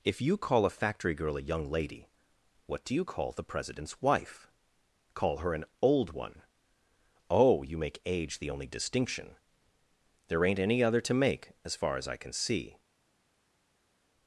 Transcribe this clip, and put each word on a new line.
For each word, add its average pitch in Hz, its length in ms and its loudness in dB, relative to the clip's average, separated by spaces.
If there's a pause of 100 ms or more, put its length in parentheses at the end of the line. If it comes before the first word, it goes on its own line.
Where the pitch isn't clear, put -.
"If 101 160 0
you 143 160 2
call 120 300 2
a 92 60 2
factory 107 420 -2
girl 76 240 -2
a 69 40 -6
young 76 280 -4
lady, 78 380 -4 (580)
what 69 180 -6
do - 120 -4
you 175 100 0
call 67 280 -4
the - 120 -8
President's 73 560 -8
wife?" - 480 -2 (640)
"Call 80 240 0
her 85 140 -2
an 78 140 -4 (160)
old 127 320 4
one." 62 280 -10 (880)
"Oh, 95 320 6
you 69 140 -6
make 78 300 -4
age 87 320 -2
the 71 120 -6
only 69 200 -6
distinction?" - 680 -4 (920)
"There 82 180 4
ain't 98 140 4
any 117 240 4
other 117 180 4
to 123 140 0
make 127 380 0 (120)
as 82 100 -6
far 69 220 -2
as 65 100 -6
I 64 80 -6
can - 160 -14
see." 65 460 -4 (1500)